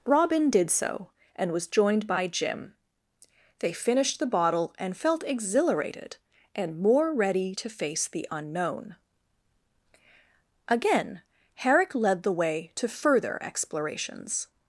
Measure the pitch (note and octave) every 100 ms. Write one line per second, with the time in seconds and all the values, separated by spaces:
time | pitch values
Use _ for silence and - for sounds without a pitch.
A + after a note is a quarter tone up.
0 | - C#4+ E4+ D#4+ D4+ G#3 E3+ - - -
1 | F#3 _ _ - F#3 E3 - - G3+ G#3+
2 | G#3+ F3 F#3 - - - - _ _ _
3 | _ _ _ _ _ _ E3+ E3+ - B3+
4 | C4+ - C#4 F#3+ E3+ E3+ E3 - F#3 F#3
5 | D#4 E4 D#4+ B3+ G3+ A3+ E4+ F3+ - -
6 | - - _ _ _ - E3+ D#3+ G3+ C4
7 | D#4+ C#4+ G3 F#3+ F#3+ F#3+ A3+ - D3+ D#3+
8 | - E3 - D#3 D3+ E3 E3+ - - -
9 | _ _ _ _ _ _ _ _ _ _
10 | _ _ _ _ _ _ - A#3+ G4+ E4+
11 | - F3+ _ _ _ - B3+ D4+ F#4 C4
12 | G#3+ F#3 G3+ F3 E3 D#3 E3+ - A#3 -
13 | D4+ C4 G#2+ - - - - D#3 D3+ -
14 | - - - - - _